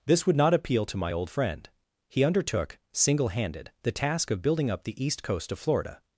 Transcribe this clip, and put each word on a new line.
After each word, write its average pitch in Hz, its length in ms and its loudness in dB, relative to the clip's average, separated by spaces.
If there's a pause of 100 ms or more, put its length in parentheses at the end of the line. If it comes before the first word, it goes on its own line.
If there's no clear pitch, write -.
This 165 200 4
would 175 100 4
not 147 180 6
appeal 123 320 2
to - 120 -6
my 87 160 0
old 87 200 -2
friend. 110 400 -2 (400)
He 131 160 2
undertook, 151 540 -2 (140)
single 143 360 2
handed, 90 440 -6 (100)
the 117 100 0
task 147 380 -2
of 95 120 -2
building 147 280 0
up 92 140 -4
the 117 200 -6
East 147 180 -4
Coast 92 300 -4
of 92 60 -6
Florida. - 420 -2 (180)